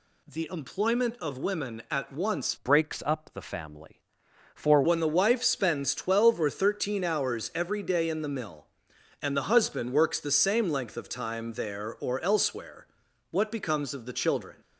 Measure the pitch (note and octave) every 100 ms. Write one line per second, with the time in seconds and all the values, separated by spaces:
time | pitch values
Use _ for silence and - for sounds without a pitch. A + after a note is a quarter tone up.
0 | _ _ - C#3+ E3 F3+ C3+ - A3 A#3+
1 | A#3+ - D#3+ B2+ F3 F3+ C3 A2+ - D3
2 | - C#3 G3+ F3 - - - C#3+ D#3 -
3 | - D#3 - - - F2+ D#2 D2+ D#2 -
4 | _ _ _ _ - - D#3 D3 C#3+ E3+
5 | D#3+ D#3+ G#3 A#3+ - - F#3 D3 C#3 -
6 | - F#3+ A#3 F3 D3+ - G3 G3+ G3+ G3+
7 | F3+ D#3 C3 A#2 - E3 F3 G#3 E3+ F3
8 | E3 D#3+ D3+ C#3 G#2+ D#2 - _ _ _
9 | _ _ C#3+ C#3 C3+ A#3 - C#3 A#2+ C3+
10 | D#3 - D3 - F#3+ A3 G3+ C#3+ A#2+ B2+
11 | G#2+ - A2+ A2+ A2+ A2+ A2 G2+ G#2+ A#2
12 | C3 C3 E3+ G#3+ - G#2 E2 D2+ - _
13 | _ _ _ F3 G#3+ A3+ - D3+ C#3+ C3+
14 | A#2 B2 E3 C3+ F#2+ F#2 _